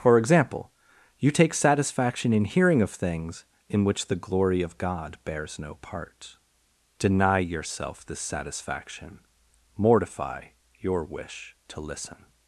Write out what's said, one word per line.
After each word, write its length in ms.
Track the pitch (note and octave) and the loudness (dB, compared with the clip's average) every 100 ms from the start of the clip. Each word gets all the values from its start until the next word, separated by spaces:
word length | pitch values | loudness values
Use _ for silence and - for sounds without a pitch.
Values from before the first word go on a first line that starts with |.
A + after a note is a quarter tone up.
For 160 | B2+ A#2+ | 8 6
example, 540 | A#2 E3+ C3+ - - _ _ _ _ _ | 6 4 4 -4 -12 _ _ _ _ _
you 100 | C#3 | 0
take 240 | - D#3+ | 4 2
satisfaction 800 | - D3+ C#3+ C#3 - B2 - A#2+ | 4 4 4 0 0 -2 0 0
in 120 | A2 | 2
hearing 360 | G2+ F3+ F3+ D3 | 2 2 4 4
of 80 | F#2+ | 2
things 560 | - F#2 E2 E2 - _ _ _ | 0 -4 -4 -8 -12 _ _ _
in 160 | G#2 | 2
which 220 | G2 G2+ - | 2 0 -4
the 80 | |
glory 480 | F2+ - F#2+ F#2+ F#2 | -6 -2 0 2 2
of 160 | E2+ - | -2 -4
God 400 | F#2 F2 D#2 - | -6 -4 -8 -12
bears 340 | - D#2 D2+ - | -8 -8 -10 -12
no 160 | D2+ | -14
part. 640 | D2+ - F#2 - _ - - _ _ _ _ _ _ | -14 -12 -12 -12 _ -20 -20 _ _ _ _ _ _
Deny 400 | G#2 F#2+ F#2+ F#2+ | 0 4 4 2
yourself 640 | F2 E2 D#2 - D2 - | 0 -6 -8 -10 -10 -12
this 180 | - D2+ | -12 -10
satisfaction, 960 | - D#2 C#2+ - - C#2 - - C#2+ - _ _ _ _ _ - | -8 -8 -8 -10 -10 -10 -10 -16 -16 -20 _ _ _ _ _ 0
mortify 680 | G#2+ A2+ F2 - C#2 C2+ - _ _ _ | 4 4 2 -6 -8 -8 -16 _ _ _
your 240 | F#2 F#2 | -4 -4
wish 540 | D#2 - - - - _ - | -4 -12 -12 -16 -18 _ -18
to 140 | - | -14
listen. 480 | D2+ C#2+ - - _ _ | -12 -12 -14 -18 _ _